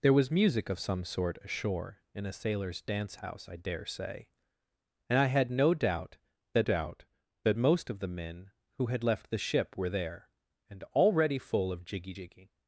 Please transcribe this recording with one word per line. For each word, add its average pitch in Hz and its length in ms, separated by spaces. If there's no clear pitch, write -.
There 139 120
was 135 180
music 160 380
of 95 100
some 92 240
sort 90 400
ashore, 92 580
in 101 100
a 98 80
sailors' 101 480
dance 104 360
house, - 300
I 92 80
dare 87 300
say; - 440
and 123 120
I 135 80
had 131 240
no 139 240
doubt 87 420
that 110 120
doubt 90 440
that 107 120
most 135 340
of 101 100
the 98 80
men 87 440
who 127 160
had 117 160
left 113 260
the 110 80
ship - 400
were 92 120
there, 87 400
and 98 140
already 156 440
full 95 340
of 90 140
jiggy 95 280
jiggy. 92 400